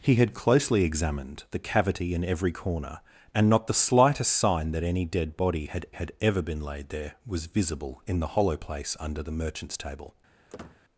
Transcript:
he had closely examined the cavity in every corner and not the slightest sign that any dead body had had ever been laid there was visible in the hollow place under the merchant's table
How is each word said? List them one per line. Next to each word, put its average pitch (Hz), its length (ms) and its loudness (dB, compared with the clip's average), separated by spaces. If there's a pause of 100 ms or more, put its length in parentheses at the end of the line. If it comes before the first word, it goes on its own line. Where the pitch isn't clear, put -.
he 135 120 6
had 113 180 4
closely 120 500 4
examined 76 680 -2
the 90 80 -6
cavity 87 560 0
in 87 100 0
every 90 260 0
corner 82 500 -6 (340)
and 107 120 6
not 110 200 4
the 110 60 0
slightest 127 600 4
sign 82 380 2
that 80 120 -2
any 87 220 0
dead 80 320 -4
body 82 300 0
had - 260 -6
had - 280 -8
ever 101 220 2
been 78 180 -6
laid 71 280 -10
there 76 260 -8 (100)
was 85 220 -6
visible 73 600 -4
in 90 100 0
the 80 80 0
hollow 95 300 0
place - 420 -8
under 78 240 -6
the 78 80 -8
merchant's 78 460 -6
table 71 400 -12 (800)